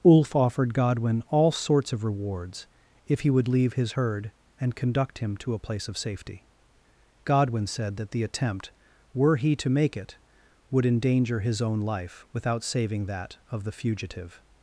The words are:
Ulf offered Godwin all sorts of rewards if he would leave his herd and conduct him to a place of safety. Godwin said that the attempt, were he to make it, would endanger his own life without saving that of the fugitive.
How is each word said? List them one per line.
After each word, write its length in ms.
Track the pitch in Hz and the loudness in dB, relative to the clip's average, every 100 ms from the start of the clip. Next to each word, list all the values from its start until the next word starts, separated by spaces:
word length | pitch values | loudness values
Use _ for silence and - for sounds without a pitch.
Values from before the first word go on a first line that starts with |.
Ulf 320 | 180 160 147 | 10 8 6
offered 380 | 147 123 - 123 | 2 2 2 0
Godwin 480 | 117 123 120 117 113 - | 2 2 2 2 0 0
all 220 | 151 160 | 4 4
sorts 420 | - - 143 131 | 2 2 2 2
of 100 | 113 | -4
rewards 640 | 110 101 101 95 90 - - _ _ _ - | -4 -4 -6 -6 -8 -14 -18 _ _ _ -4
if 120 | 143 | 0
he 100 | 147 | 4
would 180 | 131 123 | 2 4
leave 260 | 127 127 | 2 2
his 200 | 131 117 | 0 -2
herd 400 | - 120 104 107 _ _ _ | -2 -2 -4 -8 _ _ _
and 160 | 127 - | -4 -2
conduct 420 | 123 123 135 - | -2 0 -2 -4
him 180 | 107 101 | -6 -6
to 160 | - | -6
a 40 | 110 | -6
place 300 | - 107 - | -6 -8 -8
of 80 | 98 | -8
safety. 480 | - 101 - 92 _ _ _ _ _ _ _ _ | -8 -10 -12 -16 _ _ _ _ _ _ _ _
Godwin 420 | - 139 139 113 101 | 0 2 2 0 -4
said 300 | - 104 101 | -4 -6 -6
that 160 | 107 | -6
the 100 | 120 | -4
attempt, 480 | 110 - 123 98 - _ _ _ _ | -4 -2 -4 -4 -10 _ _ _ _
were 240 | 127 143 147 | 0 2 4
he 200 | 151 147 | 2 0
to 120 | 135 | 0
make 280 | 135 151 - | 2 0 -2
it, 200 | 95 - _ _ _ _ _ | -14 -20 _ _ _ _ _
would 160 | 131 123 | 2 4
endanger 540 | 120 127 127 117 113 | 2 4 2 2 0
his 200 | 107 107 | -2 -2
own 200 | 113 110 | 0 0
life 440 | 104 101 87 - - | -2 -4 -8 -14 -12
without 300 | 120 120 117 | -6 -4 -4
saving 440 | - 127 110 107 98 | -2 -2 -2 -2 -4
that 320 | 95 90 - _ | -6 -10 -16 _
of 140 | 113 | -8
the 80 | 104 | -8
fugitive. 680 | - 117 107 92 - 85 - _ _ | -4 -4 -4 -6 -10 -14 -18 _ _